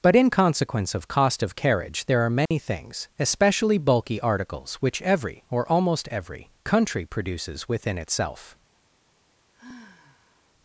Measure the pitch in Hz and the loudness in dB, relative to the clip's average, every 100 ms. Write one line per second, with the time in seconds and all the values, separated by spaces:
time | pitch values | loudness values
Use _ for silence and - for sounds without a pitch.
0 | 175 220 262 - 185 147 139 113 92 95 | 6 6 6 4 2 2 -2 -2 -2 -6
1 | - - 135 - 104 - 143 101 - - | -4 0 2 0 -4 0 2 2 0 -8
2 | - 123 117 120 156 156 - 92 113 - | 0 2 2 0 0 -2 -4 -8 -8 -14
3 | - - 143 - 202 - 220 208 143 120 | -14 -4 -4 4 4 4 2 2 4 2
4 | - 107 120 101 95 71 - - 131 - | 2 -2 0 0 -2 -10 -12 -4 -2 -2
5 | 185 190 113 - _ 123 - 170 180 160 | 0 0 -2 -10 _ -4 0 2 2 0
6 | - 110 - 71 - _ - 214 220 104 | -4 -8 -8 -16 -16 _ 0 2 2 -2
7 | 82 - 92 87 - 73 - 117 - 90 | -6 -6 -4 -6 -8 -10 -6 -4 -4 -6
8 | 78 - 85 60 - - _ _ _ _ | -4 -4 -4 -6 -20 -20 _ _ _ _
9 | _ _ _ _ _ _ 247 247 214 175 | _ _ _ _ _ _ -20 -20 -20 -20
10 | 143 135 _ _ _ _ | _ _ _ _ _ _